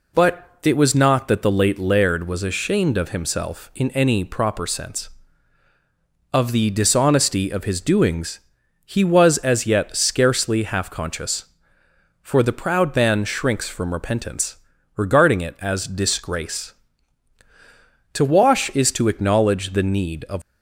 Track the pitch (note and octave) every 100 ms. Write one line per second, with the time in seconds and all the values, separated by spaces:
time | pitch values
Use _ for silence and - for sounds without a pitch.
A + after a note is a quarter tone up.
0 | _ - F3 - - _ D#3 C#3+ C#3+ C3+
1 | C#3 C3+ - G#2 G#2+ G2 G2 G2 F#2 G2+
2 | F#2+ E2+ E2+ F2+ F#2+ - - G3+ F3+ G2
3 | E2+ F#2 E2 E2+ E2 D#2+ - - C3 C3+
4 | C3+ G#2+ F2+ - A2 - - - E2+ -
5 | - - _ _ _ _ _ _ _ _
6 | _ _ _ C3+ A#2+ A#2+ A2 G2 G#2 B2
7 | C#3 C#3+ - G2 F#2+ G2 G#2+ F2+ - G3+
8 | B2 E2+ E2 - _ _ _ _ _ G3
9 | F#3 F3 E3+ D3 C3 A#2 A2+ G#2 - -
10 | - - B2+ B2+ - A2 G#2 G2 F2+ -
11 | D#2+ - D2 - - _ _ _ _ _
12 | _ _ - C3+ A#2+ - - F3+ E3 C3
13 | A#2 G#2 G#2 - C3+ G#2 - - F2+ F2
14 | - A#2 - B1 - - _ _ _ -
15 | G2+ C#3 E3+ G2+ E2+ - G2 F#2+ - F#2+
16 | G2 - - F2 D#2 - - _ _ _
17 | _ _ _ _ _ _ - _ _ _
18 | _ - C#3 E3+ C4 C4+ - C#3 B2+ -
19 | A#2 - G2 G#2+ G#2+ G2 F#2+ G2 F#2+ G2
20 | F2 D#2+ - F#2+ - _